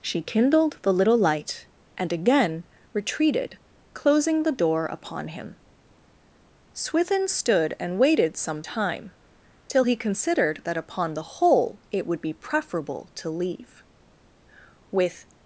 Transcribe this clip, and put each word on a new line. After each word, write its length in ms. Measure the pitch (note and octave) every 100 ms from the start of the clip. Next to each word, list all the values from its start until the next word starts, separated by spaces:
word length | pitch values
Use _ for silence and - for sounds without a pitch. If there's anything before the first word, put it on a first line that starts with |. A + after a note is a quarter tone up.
She 220 | - E3+
kindled 540 | D#3+ A3 B3+ D#4 D#4+ -
the 120 | G3
little 240 | F#3 G3 A#3
light, 500 | F3 D3+ - - - _ _ -
and 140 | F3+
again 540 | E3+ F#3+ C#4 F3 D#3+ - _ _
retreated, 680 | G#3+ G#3 - D#4 A#3 - - _ _ _
closing 500 | - D4 D4 D4 D#4+
the 80 | D#4
door 360 | C4+ E3 D#3+ D#3+
upon 420 | - - D#3+ D#3
him. 280 | D#3 - - _ _ _ _ _ _ _ _ _ _ _
Swithin 540 | - - D#4+ F4 G4 F#4+
stood 480 | - - F#3+ D#3 -
and 200 | F3 F#3
waited 360 | C#4 D#4 D#3+
some 280 | - - D3+
time; 500 | D3+ A3+ G3 - - _ _ _ _ _ _
till 160 | C4+
he 140 | B3
considered 680 | A#3 A3 G3 - E4+ D#3+ D#3
that 120 | - E3
upon 380 | - - E3
the 240 | D#3 D#3 -
whole 420 | F4 A3+ - - _
it 160 | G3
would 160 | E3+ E3+
be 100 | D#3+
preferable 760 | D3+ - D4+ - E3+ D3 C3+ -
to 160 | - E3
leave. 520 | D#3+ F3+ - A#3+ - _ _ _ _ _ _ _ - - _ _
With 340 | F#3+ F3+ - - _